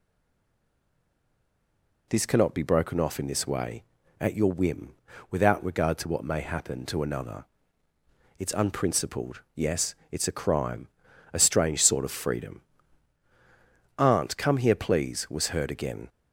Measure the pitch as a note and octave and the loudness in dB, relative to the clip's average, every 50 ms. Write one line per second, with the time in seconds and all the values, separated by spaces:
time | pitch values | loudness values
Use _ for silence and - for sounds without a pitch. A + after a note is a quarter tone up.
0 | _ _ _ _ _ _ _ _ _ _ _ _ _ _ _ _ _ _ _ _ | _ _ _ _ _ _ _ _ _ _ _ _ _ _ _ _ _ _ _ _
1 | _ _ _ _ _ _ _ _ _ _ _ _ _ _ _ _ _ _ _ _ | _ _ _ _ _ _ _ _ _ _ _ _ _ _ _ _ _ _ _ _
2 | _ _ - A2 - - - A#2 G2+ - - E2+ D#2 - E2+ E2 E2 - F2 E2+ | _ _ 0 0 2 2 4 4 4 4 2 -4 0 4 4 4 4 2 0 0
3 | D#2+ D2+ - - C#2+ C#2 C#2 - - C2+ C#2 C2 B1 A#1 A1+ A1+ _ _ _ _ | 0 0 -2 -4 -6 -4 -4 -4 -2 -2 -4 -4 -4 -6 -8 -12 _ _ _ _
4 | _ _ _ _ - G#2 - G2+ G#2+ F#2+ F2+ D#2+ F#2+ E2+ - G1+ - B1+ - _ | _ _ _ _ -4 -2 0 2 2 2 2 2 0 0 0 -4 -10 -16 -18 _
5 | _ _ - - - _ - F2+ G2+ G#2 G2+ - - F#2 F2+ - E2 D#2+ D#2+ - | _ _ -20 -20 -10 _ 0 4 6 6 6 4 -2 -4 0 0 2 2 0 -2
6 | - E2+ D#2+ - - C#2 D#2+ D2+ C#2+ - E2+ D#2 - - C#2+ B1+ B1+ - - D#2+ | -2 -4 -4 -4 -2 -4 -4 -4 -4 -4 -6 -6 -6 -8 -10 -8 -8 -4 -2 -2
7 | D2 D2 D2 C2+ C2 A#1 G1+ G1+ - _ _ _ _ _ _ _ _ _ _ _ | -2 -2 -2 -4 -6 -8 -10 -12 -14 _ _ _ _ _ _ _ _ _ _ _
8 | _ _ _ _ _ _ _ _ F#2+ - - - G#2+ G2+ - - - F2 E2 - | _ _ _ _ _ _ _ _ -6 -4 0 0 0 0 0 0 -2 0 0 0
9 | - - - C2 A#1+ B1+ B1 - _ _ _ D#2 D#2 D2+ E2+ - - - - _ | -4 -2 -6 -6 -6 -6 -10 -16 _ _ _ -2 -2 0 0 0 -2 -4 -4 _
10 | _ _ - D#2 - - - - - - E2 D2+ C2 A#1+ A#1+ A#1 - - _ _ | _ _ -6 -4 -4 -4 -4 -2 0 2 2 2 0 -2 -6 -8 -12 -18 _ _
11 | _ _ - - _ - - E2 - - - A2 E2+ D#2+ D2+ C#2 - - D2 C2+ | _ _ -20 -20 _ -8 0 2 2 4 4 4 2 2 2 2 2 4 4 2
12 | C2+ C2+ - - - C#2 A#1+ A#1+ - G1+ G1+ - _ _ _ _ _ _ _ _ | -2 -4 -6 -4 -2 -2 -2 -2 -6 -10 -14 -18 _ _ _ _ _ _ _ _
13 | _ _ _ _ _ _ _ _ _ _ - _ _ _ _ _ _ _ _ - | _ _ _ _ _ _ _ _ _ _ -20 _ _ _ _ _ _ _ _ 4
14 | C#3 C3 A#2+ F2+ C2+ - - - - D3 C#3+ C3 A#2+ A#2+ G#2 - - - G2 D#2+ | 6 6 6 4 2 -2 -6 -2 0 0 0 4 4 4 2 2 2 2 2 2
15 | C#2 B1+ A#1+ - - - - D2+ - - - E2 C#2+ C2+ D2 - C#2+ C2+ A1+ G#1 | 2 -2 -6 -8 -8 -6 -4 -4 -4 -2 -2 -2 -2 -2 -4 -6 -6 -6 -6 -8
16 | A#1 - _ _ _ _ | -12 -16 _ _ _ _